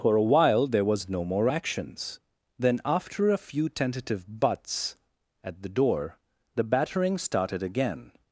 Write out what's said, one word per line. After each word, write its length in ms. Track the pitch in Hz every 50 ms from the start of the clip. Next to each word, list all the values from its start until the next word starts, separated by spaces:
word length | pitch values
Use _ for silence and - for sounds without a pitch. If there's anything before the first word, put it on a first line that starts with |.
For 140 | - 113 107
a 80 | 110 107
while 420 | 110 135 156 165 135 107 113 139
there 180 | 139 117 104 98
was 260 | 101 107 104 92 92
no 140 | 95 90 87
more 240 | 87 92 101 110
actions. 760 | 123 143 165 - - - - 82 - - - - - - - _ _ _ _ _ _ _ -
Then, 200 | 120 123 120 120 -
after 440 | 139 156 185 - - - - 202 208
a 40 | 202
few 320 | 190 - - - 147 156
tentative 580 | 156 _ - 139 127 127 131 123 - 110 95 90
butts 680 | 98 110 113 135 120 98 - _ - - - - - - _ _ _ _ _ _ _ _ _ -
at 200 | 98 85 90 95
the 60 | 95
door, 500 | 98 123 139 127 95 76 73 78 - _ _ _ _ _ _ _ _
the 80 | -
battering 560 | 113 110 123 127 151 - - 190 185 185 190
started 460 | 180 - - - 98 92 95 98 87 95
again. 480 | 90 95 127 135 117 80 62 60 - _ _ _ _